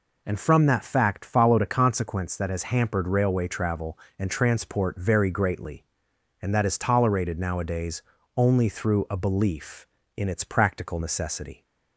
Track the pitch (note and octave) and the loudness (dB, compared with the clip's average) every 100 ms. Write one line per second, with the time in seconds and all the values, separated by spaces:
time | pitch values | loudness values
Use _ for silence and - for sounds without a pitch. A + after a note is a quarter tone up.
0 | _ _ - G2+ - D#3+ D3 A#2+ - C3 | _ _ -8 -4 2 4 4 2 0 2
1 | G#2+ - - B2 A#2 A2+ G2+ - B2+ - | 2 0 -2 4 6 4 2 2 2 0
2 | A2 G2+ E2+ - F#2+ F#2 - B2 A#2 G2 | -4 -4 -4 -4 -4 -4 -2 -2 0 -2
3 | F2+ G2 G2+ F#2 F2 - F2 E2 D#2+ - | 0 2 2 0 -2 -2 -4 -4 -8 -10
4 | - - F#2+ - B2 A#2 - G2+ F#2 - | -20 -8 -6 0 0 0 -2 -2 -2 -2
5 | F#2 G#2+ G2 F2+ F#2+ F2 D2+ C#2+ _ _ | 2 4 2 2 -2 -2 -8 -12 _ _
6 | _ _ _ _ G2 G#2 G2+ - - B2 | _ _ _ _ -2 0 0 -2 0 2
7 | A#2 G2 F2 D#2+ F2+ F2+ E2 E2+ E2+ D#2 | 2 2 -2 -4 -4 -4 -4 -4 -6 -8
8 | _ _ _ - B2 B2+ A2+ - A2 G#2 | _ _ _ 0 4 4 2 0 0 2
9 | G2 G2 G2 F#2+ G#2+ D#2 - - - _ | 0 -2 0 2 0 -2 -10 -18 -20 _
10 | _ - G2 E2+ - - G2+ - - E2+ | _ -6 -4 -4 -2 2 2 0 -8 -6
11 | D#2+ - D#2+ - C#2+ D2 _ _ _ | -4 -4 -4 -6 -10 -14 _ _ _